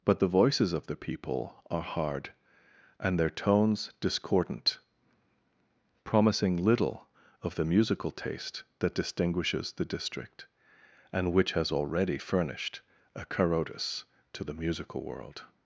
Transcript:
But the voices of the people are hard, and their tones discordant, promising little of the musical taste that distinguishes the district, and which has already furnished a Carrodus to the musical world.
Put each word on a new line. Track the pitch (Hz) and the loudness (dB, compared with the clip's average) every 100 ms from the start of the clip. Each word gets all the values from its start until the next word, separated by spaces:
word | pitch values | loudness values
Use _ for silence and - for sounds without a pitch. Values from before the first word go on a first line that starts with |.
But | - 95 | 2 4
the | 95 | 4
voices | 92 123 - 95 | 6 4 4 0
of | 80 - | 0 -6
the | |
people | 73 - - - 64 57 - - | -10 -8 -8 -4 -6 -6 -14 -6
are | 85 | -6
hard, | 80 - 76 69 - _ _ _ _ _ _ _ | -4 -4 -4 -4 -10 _ _ _ _ _ _ _
and | 95 87 | -2 2
their | 80 | 0
tones | - 101 104 110 104 - _ | 0 2 4 4 0 -6 _
discordant, | 90 - - 95 87 58 - - _ _ _ _ _ _ _ _ _ _ _ _ | -4 -2 0 0 2 -4 -6 -6 _ _ _ _ _ _ _ _ _ _ _ _
promising | - 110 107 - 98 90 | 2 4 6 4 0 2
little | 95 117 76 - - _ _ _ | 2 4 2 -2 -16 _ _ _
of | 95 | -6
the | - | -2
musical | 80 92 110 98 82 | 4 4 4 0 -4
taste | - - - - - - _ | -6 -8 -8 -10 -12 -18 _
that | 87 | -2
distinguishes | - - - 87 87 82 78 - | 0 -4 0 0 0 -2 -4 -6
the | - | -6
district, | 82 82 - - 62 - - _ _ _ - _ _ | -6 -4 -6 -8 -12 -18 -20 _ _ _ -20 _ _
and | 95 90 | -2 2
which | 90 90 | 4 4
has | 85 80 | 0 0
already | 71 73 82 92 - | 0 0 0 0 -2
furnished | - 92 78 60 - - _ _ _ | 0 0 0 -4 -10 -10 _ _ _
a | - | -14
Carrodus | - - 87 82 78 - - - - _ _ | -6 0 2 2 -2 -6 -8 -10 -14 _ _
to | - | -10
the | 85 | -8
musical | 78 82 80 - - | -4 -2 -2 -6 -8
world. | 67 65 - - - _ | -8 -10 -12 -16 -18 _